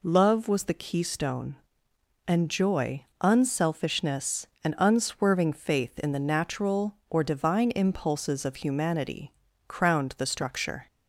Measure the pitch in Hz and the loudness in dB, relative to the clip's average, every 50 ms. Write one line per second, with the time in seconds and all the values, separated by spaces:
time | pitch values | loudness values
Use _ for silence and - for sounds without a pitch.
0 | - 175 165 185 190 208 226 220 226 - 202 196 - - 170 _ - - - 170 | -2 4 4 6 6 6 4 2 0 0 -2 -2 0 -4 -6 _ -6 -4 -2 -2
1 | 170 - - - 156 139 127 127 123 131 139 - _ _ _ _ _ _ _ _ | -2 -2 -4 -4 -2 -2 -2 -4 -6 -10 -12 -14 _ _ _ _ _ _ _ _
2 | _ _ _ _ _ - 175 170 170 156 - - 185 202 196 147 123 117 131 139 | _ _ _ _ _ 0 2 2 2 0 0 0 0 2 2 0 -2 -2 -4 -8
3 | _ _ _ _ - 190 220 247 254 - - - 175 160 156 - - 160 - - | _ _ _ _ 2 4 6 6 4 2 2 2 2 0 2 -2 -4 -4 -2 -2
4 | - 151 139 135 - - - - - _ _ _ - 156 156 - 180 202 220 233 | -2 -2 -2 -2 -4 -6 -6 -6 -8 _ _ _ -4 -4 0 4 4 4 4 4
5 | 220 - - _ 202 196 196 180 170 156 143 - - - 165 139 123 120 _ - | 2 -2 -4 _ 2 2 4 4 2 0 0 -2 -2 -2 0 0 -2 -4 _ -6
6 | - 147 139 139 139 147 151 156 170 - - - 202 196 196 202 208 208 - _ | -4 -4 -2 -2 -2 0 0 0 -2 -4 -4 -4 -2 0 0 0 -2 -4 -6 _
7 | _ _ - 160 151 156 151 143 - 160 180 214 240 240 - - 190 190 185 - | _ _ -2 0 0 0 -2 0 0 0 2 2 2 0 2 2 2 2 0 0
8 | - 160 147 147 - - 143 135 - 135 131 - - 147 139 143 156 170 170 160 | -2 -2 -2 -2 -2 -2 -4 -2 -2 -6 -6 -4 -4 -2 -2 0 0 0 0 -2
9 | 131 - 65 - 143 - _ _ _ _ _ _ _ _ - - 180 175 165 151 | -2 -4 -8 -12 -14 -16 _ _ _ _ _ _ _ _ -4 2 2 4 4 2
10 | 139 131 - - 135 - - - 147 127 - - - - - 131 - _ _ _ | 0 -4 -4 -6 -4 -4 -4 -4 -6 -6 -4 -6 -6 -6 -6 -10 -12 _ _ _
11 | _ | _